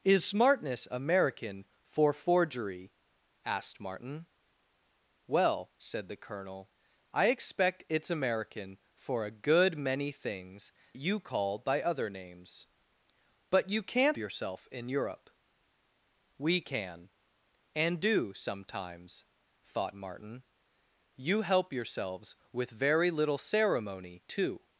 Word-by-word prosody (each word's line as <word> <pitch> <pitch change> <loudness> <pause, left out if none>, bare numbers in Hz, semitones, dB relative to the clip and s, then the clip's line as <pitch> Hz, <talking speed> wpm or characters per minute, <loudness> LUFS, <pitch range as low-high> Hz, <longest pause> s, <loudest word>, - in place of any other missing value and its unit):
'Is 195 -2 +7
smartness 205 - +4
American 125 - +1 0.2
for 150 -1 +4
forgery?' 140 - 0 0.5
asked - - -3
Martin. 125 - -9 1.0
'Well!' - - +2
said - - -7
the - - -8
colonel, 95 -1 -11 0.4
'I - - +5
expect 185 -7 +2
it's 155 +1 -1
American 110 - -3 0.2
for 120 -5 -3
a 105 - -7
good 160 - +5
many 140 0 -1
things 95 -6 -8 0.2
you 190 +10 -1
call 100 - -2
by 135 - +1
other 165 -10 -1
names. 90 -2 -12 0.8
But 190 0 +4
you 215 +1 +1
can't 260 +9 +4
yourself 95 0 -5
in 125 -1 -8
Europe. 140 +2 -3 1.1
We 170 +5 +3
can.' 90 - -6 0.7
'And 165 +2 +2
do, 205 - +3
sometimes,' 90 -3 -7 0.4
thought - - -4
Martin. 100 +5 -12 0.7
'You 185 +12 +1
help 185 -3 +3
yourselves 100 -7 -4 0.2
with 125 0 -5
very 160 +5 +5
little 150 -2 +1
ceremony, 100 - 0
too! - - -2
130 Hz, 110 wpm, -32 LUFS, -, 1.1 s, Is